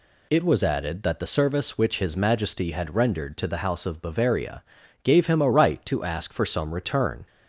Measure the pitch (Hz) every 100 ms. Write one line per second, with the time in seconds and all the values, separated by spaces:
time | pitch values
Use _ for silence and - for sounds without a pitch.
0 | _ _ _ 160 175 127 87 73 73 87
1 | 113 113 123 - 143 143 139 - 110 -
2 | 92 80 104 113 104 - 87 90 80 87
3 | 123 82 71 78 90 85 98 87 92 80
4 | 85 80 123 90 64 82 _ - - _
5 | - 160 175 160 139 127 117 71 - 127
6 | 87 82 - - 107 - 78 85 - 139
7 | 101 58 - _